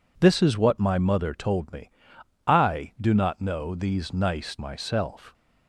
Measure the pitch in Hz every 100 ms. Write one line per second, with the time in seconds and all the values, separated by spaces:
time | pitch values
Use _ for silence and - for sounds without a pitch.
0 | _ - 175 - 165 104 113 - 101 92
1 | 92 98 85 71 - 95 76 71 - _
2 | _ - - _ - 170 123 78 73 -
3 | 113 104 92 - 95 85 - 90 98 95
4 | 85 92 95 82 - - 71 69 - 113
5 | 80 - - _ _ _